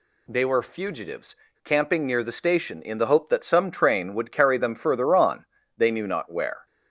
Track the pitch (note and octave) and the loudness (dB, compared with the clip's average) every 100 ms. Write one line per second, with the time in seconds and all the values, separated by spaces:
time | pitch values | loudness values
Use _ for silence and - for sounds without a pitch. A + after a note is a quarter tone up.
0 | _ _ - A#2+ C3 C3 - - G3 C#3 | _ _ -6 -2 2 0 -2 -10 -8 -8
1 | E2+ B1+ - - _ _ - D3 D3 E3 | -10 -12 -14 -18 _ _ 0 0 2 0
2 | C#3 B2 A#2 A#2 E3+ F3 - E2 F2+ A2 | 0 -2 -2 -2 0 0 -2 -10 -8 -2
3 | A2+ D#3 - - - E3+ F#3+ - D3+ G#2 | 4 2 4 0 2 2 0 0 2 2
4 | F2+ G2+ - - C#3 B2+ A#2+ A2+ D#3+ B2 | -2 -6 -6 2 2 2 -2 -2 -2 0
5 | C3+ F#3 A2+ A#1 _ _ _ _ A#2 A2+ | 2 4 2 0 _ _ _ _ 0 0
6 | G#2 E2+ - E2+ C#2 - _ _ _ | -4 -4 -4 -6 -6 -8 _ _ _